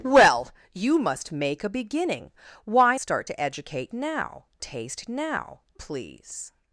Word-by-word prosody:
"Well, 260 - +8 0.2
you 245 - +2
must 270 - -2
make 145 -1 -3
a 210 - -2
beginning. 255 - -4 0.3
Why 245 +2 +6
start - - -2
to - - -8
educate 145 - -5
now 295 +6 -5
taste 120 - -9
now? 295 +5 -5
Please!" - - -11
230 Hz, 125 wpm, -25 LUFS, -, 0.3 s, Well